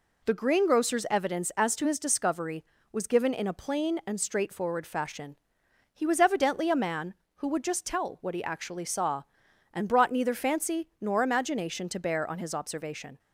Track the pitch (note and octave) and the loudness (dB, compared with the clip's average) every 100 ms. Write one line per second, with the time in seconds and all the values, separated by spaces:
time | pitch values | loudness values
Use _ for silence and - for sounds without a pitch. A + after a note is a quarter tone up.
0 | _ _ - A3 A#3 E4+ G4 A#3+ A#3+ A#3+ | _ _ -2 0 2 4 6 4 4 -2
1 | G#3 G#3 F#3 F3 F3 - A3+ - D4+ D4 | 0 0 0 -2 -2 0 0 2 0 0
2 | D4 - F#3 E3+ D#3+ D#3+ _ _ _ A3+ | 0 0 0 -2 -6 -6 _ _ _ -6
3 | G#3 A#3+ B3+ - G3+ F3+ - C#4+ D#4+ E4 | 4 4 4 0 -2 -4 -2 0 0 -2
4 | - G#3 - G#3 G3+ - F3 E3+ E3 E3+ | -2 -4 -2 -2 -2 -2 -4 -4 -4 -6
5 | D3+ - C#3+ D3 _ _ _ _ _ _ | -4 -8 -14 -14 _ _ _ _ _ _
6 | D#4 E4 F4+ G4 C#4 C#4+ D#4+ D#4 F#3 D#3+ | 0 4 4 6 2 2 2 2 2 -2
7 | E3+ - _ _ C#4+ D4+ D4+ F4 - F4+ | -6 -10 _ _ -2 -2 -2 -4 -2 -4
8 | F4 - F3+ F3 - D#3+ - F3 E3+ - | -4 -6 -6 -4 -4 -6 -8 -8 -4 -2
9 | E3+ C#3 - _ _ _ _ - G3+ B3 | 0 -2 -8 _ _ _ _ -6 4 6
10 | B3 B3+ A#3+ A#3 C4 D#4 - E4 D#4+ _ | 6 4 0 0 0 0 0 -4 -6 _
11 | G#3+ G3+ B3+ B3 C4 C4+ E3+ - F3+ F#3 | 0 2 2 0 0 -2 -4 -6 -6 -4
12 | F3 D#3+ - E3+ E3+ D#3+ D3 D#3 D#3 D3+ | -2 -2 -2 -6 -4 -6 -6 -8 -8 -10
13 | C#3+ C#3 _ | -12 -18 _